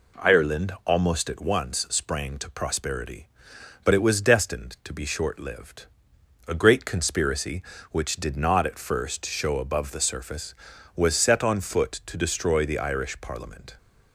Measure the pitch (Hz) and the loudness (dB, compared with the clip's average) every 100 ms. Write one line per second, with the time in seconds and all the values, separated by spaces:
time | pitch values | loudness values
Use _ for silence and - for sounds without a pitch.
0 | _ - 92 92 76 76 95 92 - 87 | _ 0 6 6 6 -2 -4 -4 0 2
1 | 87 85 - - 92 98 65 71 - - | 4 0 -4 -4 -2 -2 -2 -6 -4 -4
2 | - 78 69 69 - - 69 - 73 64 | -4 -6 -6 -8 -12 -8 -6 -4 -4 -6
3 | 60 62 - _ - - - - - 98 | -8 -14 -18 _ -20 -20 -20 -2 4 6
4 | 113 104 104 117 - - 60 - - 76 | 4 4 6 6 4 -6 -10 -16 -10 -6
5 | 76 - 80 - 69 58 - - - _ | -6 -2 -4 -4 -12 -12 -16 -20 -20 _
6 | _ _ _ _ - 80 107 123 - 90 | _ _ _ _ -8 6 6 6 2 -2
7 | - 90 71 69 - 82 - - - 82 | -2 0 0 -2 -6 -8 -10 -20 -6 -4
8 | 78 - 82 69 80 92 80 - - 71 | -2 -4 -4 -2 2 2 2 -6 -4 -4
9 | 67 - - - 76 69 65 76 71 76 | -4 -8 -8 -4 -2 -2 -2 -4 -4 -4
10 | - - - 73 - - - - - - | -4 -4 -10 -10 -12 -16 -20 -20 -14 0
11 | 85 - - 117 113 104 - - - - | 2 4 4 4 2 0 0 0 -2 -4
12 | - 85 85 - 90 80 76 73 71 67 | -12 -4 -4 -2 0 2 0 -2 -4 -4
13 | 67 - - 62 - - - - _ _ | -6 -10 -10 -12 -12 -16 -20 -20 _ _
14 | _ | _